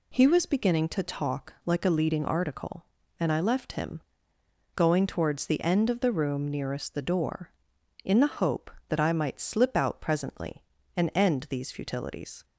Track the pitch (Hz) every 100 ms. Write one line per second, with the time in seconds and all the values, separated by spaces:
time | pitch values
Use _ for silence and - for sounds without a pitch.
0 | _ - 269 349 - 262 190 160 165 -
1 | 180 - 143 135 - - - 170 190 156
2 | 160 156 - 165 180 - - 170 _ _
3 | _ _ 165 156 190 254 - - 82 160
4 | _ _ _ _ _ _ _ - 165 175
5 | 190 - 160 147 - 156 - 190 226 240
6 | 254 190 147 143 143 143 135 139 - -
7 | 139 180 147 - 170 _ _ _ _ -
8 | - 202 285 - 165 120 - - _ 151
9 | 151 165 147 - - 208 254 170 131 -
10 | - 151 131 - - - _ _ _ -
11 | 170 - 202 139 - 127 127 - - 123
12 | - - - - _